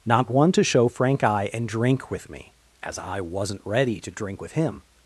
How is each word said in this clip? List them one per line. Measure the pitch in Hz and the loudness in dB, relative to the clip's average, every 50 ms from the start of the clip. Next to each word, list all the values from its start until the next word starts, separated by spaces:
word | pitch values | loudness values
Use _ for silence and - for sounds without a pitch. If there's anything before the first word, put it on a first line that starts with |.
| _ | _
Not | 113 117 117 127 110 | 4 4 4 4 2
one | 120 139 147 180 180 | 4 4 4 6 6
to | 208 190 | 4 2
show | - - 135 117 | 4 4 4 4
frank | 120 - - 127 131 139 135 - | 4 2 0 2 2 2 2 2
eye | 113 107 101 101 104 | 2 2 2 -2 -4
and | - 113 117 | -4 -6 -6
drink | 110 107 113 117 127 135 127 - - | -4 -2 0 2 2 0 0 -2 -8
with | 98 - - - | -10 -10 -10 -14
me | 76 69 - - _ _ _ _ _ _ | -18 -18 -18 -20 _ _ _ _ _ _
as | - 78 - | -12 -12 -10
I | - 82 90 92 101 | -10 -10 -8 -8 -8
wasn't | 92 82 87 98 104 101 101 95 _ | -8 -6 -4 -4 -4 -4 -6 -8 _
ready | 98 104 123 139 123 107 82 | -2 0 0 0 0 -2 -6
to | - 101 | -8 -12
drink | 90 - 110 98 98 - | -10 -8 -8 -8 -8 -10
with | 85 82 | -12 -6
him! | - 156 165 135 95 71 _ _ _ _ _ | -2 -2 -2 -2 -4 -8 _ _ _ _ _